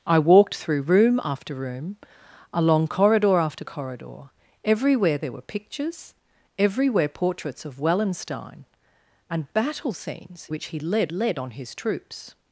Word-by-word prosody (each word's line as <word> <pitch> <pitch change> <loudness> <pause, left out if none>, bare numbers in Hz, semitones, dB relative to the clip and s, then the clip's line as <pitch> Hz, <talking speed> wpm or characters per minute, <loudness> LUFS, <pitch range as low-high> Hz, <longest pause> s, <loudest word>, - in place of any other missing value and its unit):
I 165 -1 +6
walked 180 +6 +8
through 150 -3 -2
room 215 - +5
after 140 +1 -5
room, 135 +8 -8 0.6
along 160 -1 +3
corridor 200 +1 +4
after 155 -3 -3
corridor; 135 -1 -11 0.4
everywhere 215 - +3
there 135 - -6
were 125 - -12
pictures, 285 - -8 0.4
everywhere 205 - +2
portraits 175 -3 -4
of 140 -3 -11
Wallenstein, 180 +4 -2 0.6
and 160 -4 -5
battle 260 +3 -1
scenes 175 0 -12
which 155 0 -6
he 155 - -7
led 175 +1 -1
led 185 - -2
on 130 -1 -7
his 120 0 -11
troops. - - -7
170 Hz, 135 wpm, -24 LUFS, 150-210 Hz, 0.6 s, walked